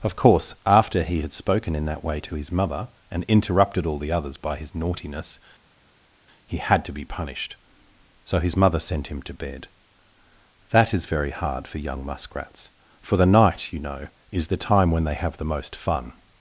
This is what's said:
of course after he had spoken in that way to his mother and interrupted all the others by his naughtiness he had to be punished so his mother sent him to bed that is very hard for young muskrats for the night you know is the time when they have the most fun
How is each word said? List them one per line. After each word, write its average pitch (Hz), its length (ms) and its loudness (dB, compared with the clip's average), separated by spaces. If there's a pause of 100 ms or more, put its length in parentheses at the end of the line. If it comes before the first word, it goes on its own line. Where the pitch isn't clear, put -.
of 107 120 -2
course - 400 6 (100)
after 101 380 4
he 80 180 -2
had 76 120 -6
spoken 95 420 -2
in 76 100 -2
that 78 180 -4
way 78 180 -4
to - 140 -10
his 73 160 -8
mother 87 380 -2 (220)
and 87 160 -4
interrupted 98 580 4
all 76 140 -2
the 73 120 -4
others 73 260 -4
by 76 200 -6
his 76 160 -12
naughtiness 80 640 -6 (1080)
he - 100 -6
had - 300 2
to 76 60 -10
be 71 120 -10
punished - 520 -8 (680)
so - 140 0
his 85 180 0
mother 92 220 4
sent 73 300 -4
him 71 140 -8
to - 120 -12
bed 67 340 -12 (1000)
that 113 240 4
is 85 100 -2
very 73 260 -2
hard 69 380 -6
for - 100 -8
young 67 280 -6
muskrats - 640 -10 (320)
for - 160 0
the 90 80 6
night 98 460 6
you 78 80 -6
know 71 280 -10 (220)
is 85 180 -4
the 92 80 0
time 95 340 4
when 82 140 2
they 76 120 -2
have 80 200 -4
the - 80 -10
most 76 320 -6
fun 65 380 -4 (260)